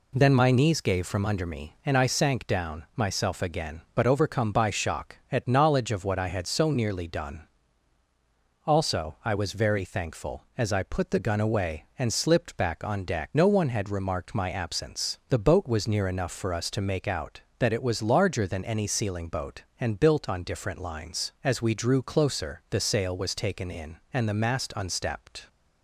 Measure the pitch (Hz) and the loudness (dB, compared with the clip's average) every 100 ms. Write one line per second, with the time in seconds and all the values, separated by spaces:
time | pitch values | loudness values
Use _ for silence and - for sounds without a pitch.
0 | _ 131 139 131 127 123 156 156 - 92 | _ 4 6 8 6 6 6 4 2 0
1 | 87 101 101 101 87 73 76 _ - 131 | 0 -2 0 -2 -4 -6 -12 _ 0 2
2 | 127 - 147 123 - 98 85 78 - - | 4 2 2 0 0 -2 -2 -8 -10 -2
3 | 101 - 98 - 92 87 80 80 _ - | -2 0 -2 -2 -4 -4 -6 -10 _ 0
4 | 120 139 156 - 107 107 110 - - 82 | 2 4 2 2 0 2 0 0 -2 -4
5 | - - _ 127 - 131 156 139 110 101 | -8 -20 _ -4 2 4 4 4 0 -2
6 | 98 92 92 98 90 - 160 123 107 92 | 0 -2 -2 -4 -4 0 2 2 0 -2
7 | 85 87 73 76 - _ _ _ _ _ | -4 -6 -8 -12 -18 _ _ _ _ _
8 | _ _ _ _ _ _ - 151 156 95 | _ _ _ _ _ _ 2 2 4 -2
9 | 78 - 117 101 101 98 107 104 92 104 | -4 -6 -2 0 -2 2 2 2 -2 -6
10 | 80 - 73 62 _ - 110 101 92 - | -6 -8 -10 -10 _ -4 0 0 -2 -4
11 | 180 - 110 104 107 110 87 80 _ - | 0 0 0 0 2 0 -2 -4 _ -4
12 | 120 - - 165 - - 90 78 104 101 | -2 0 4 2 2 -2 -2 -2 -4 -4
13 | 90 85 71 139 190 202 151 120 98 101 | -2 -4 0 2 4 4 2 -2 -2 -2
14 | 95 92 - 107 92 90 82 - 92 - | -2 -4 -4 -4 -2 -4 -6 -6 -8 -6
15 | - - _ 127 101 185 151 110 104 104 | -6 -8 _ 2 4 4 4 -2 0 0
16 | 95 92 87 - 98 85 - - 98 92 | 0 -2 -6 -6 -4 -4 -4 -4 -2 -2
17 | - 87 71 - _ _ 120 113 131 107 | -2 -4 -6 -16 _ _ 0 0 0 -2
18 | 110 139 196 123 95 98 95 107 104 - | 2 4 4 0 -2 -4 -2 -2 -2 -2
19 | 107 87 82 82 69 - _ _ 120 104 | -2 -4 -6 -6 -6 -12 _ _ -4 4
20 | 156 156 - 90 90 90 - - 87 80 | 4 4 0 -6 -4 -6 -6 -6 -8 -8
21 | - - - _ 143 123 117 110 117 131 | -8 -8 -8 _ -2 0 0 0 2 2
22 | - - 147 - 76 71 _ 120 - 113 | 2 2 2 0 -8 -10 _ -4 0 0
23 | 92 92 92 - 104 - 90 85 78 85 | 0 -2 -4 -2 -4 -4 -8 -8 -12 -14
24 | _ 131 110 104 113 127 - 110 92 - | _ -2 0 0 0 -2 -4 -6 -6 -4
25 | 85 71 _ - - _ _ _ | -4 -6 _ -20 -20 _ _ _